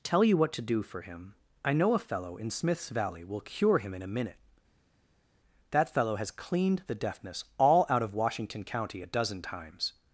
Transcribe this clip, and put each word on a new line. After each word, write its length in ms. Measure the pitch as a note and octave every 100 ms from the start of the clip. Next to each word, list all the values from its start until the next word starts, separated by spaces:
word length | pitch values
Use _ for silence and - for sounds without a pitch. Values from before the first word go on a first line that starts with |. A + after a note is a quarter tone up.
"Tell 200 | - F3
you 120 | A3+
what 160 | F3+ D#3
to 100 | -
do 180 | A2+ A2+
for 220 | G2+ F#2
him! 320 | F#2 F2 F#2 - _ _
I 100 | C#3
know 200 | D3 G3
a 60 | A#3
fellow 360 | - G2 F2+
in 140 | F2+ A2
Smith's 400 | - E3 E3 -
Valley 340 | A#2 G2+ E2+
will 180 | F2 G2+
cure 360 | - - G#3 F3
him 160 | G2
in 80 | F#2
a 60 | F#2+
minute. 300 | A2 A2 - _ _ _ _ _ _ _ _ _ _ _ _ _
That 220 | D3 D#3+
fellow 240 | - A2+ G#2
has 140 | G#2+
cleaned 520 | - - E3+ F#3+ F#3
the 100 | -
deafness 500 | A2 G#2+ - F#2+ F2 - -
all 300 | C3+ E3+ -
out 140 | B2
of 100 | A2
Washington 500 | G#2 A2+ - G#2+ A2
County 380 | G2 A#2 G#2+ F#2+
a 80 | F2+
dozen 340 | A#2+ A2 F#2+
times. 520 | - F2+ E2 F2 - _ _